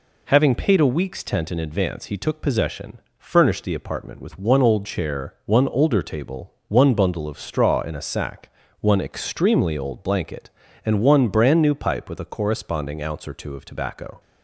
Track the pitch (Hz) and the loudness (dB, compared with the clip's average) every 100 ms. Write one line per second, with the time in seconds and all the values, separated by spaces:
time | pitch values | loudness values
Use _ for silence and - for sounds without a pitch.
0 | _ _ - 143 147 120 - 190 143 139 | _ _ 2 4 4 2 2 4 4 2
1 | 185 - - 92 80 85 80 82 90 50 | -4 -6 -4 -2 -2 -4 -4 -2 -2 -4
2 | - 101 - 151 151 113 78 - - - | -8 -4 -4 -2 -2 0 0 -4 -14 -16
3 | _ _ - 170 135 87 - 76 - 78 | _ _ 2 4 4 2 -4 -6 -4 -6
4 | - 57 67 - 101 135 123 107 98 - | -6 -12 -14 -6 2 4 4 2 -2 -4
5 | 78 71 67 _ - 113 135 127 151 110 | -2 -4 -8 _ 0 2 2 2 2 2
6 | - 78 62 65 95 _ _ 110 143 104 | -2 -8 -8 -10 -12 _ _ 4 4 4
7 | 92 82 76 73 - - 110 71 - 76 | 2 0 -6 -10 -8 0 2 2 -2 -8
8 | - 110 67 - - _ _ _ 104 101 | -6 -6 -6 -8 -20 _ _ _ 2 2
9 | 69 - - - 190 208 87 76 67 62 | 0 -8 -10 0 2 2 2 -2 -4 -6
10 | 92 98 78 76 - _ _ - - 107 | -2 -2 -4 -12 -16 _ _ -8 -2 2
11 | 120 147 117 107 120 165 151 143 92 65 | 4 4 4 4 4 4 2 0 -2 -4
12 | - 85 87 - 104 107 - 80 71 76 | -6 -10 -10 -4 -2 -2 -4 -4 -4 -6
13 | 76 78 - 69 73 69 - 69 64 - | -6 -6 -8 -10 -10 -12 -12 -8 -8 -8
14 | - - _ _ | -16 -16 _ _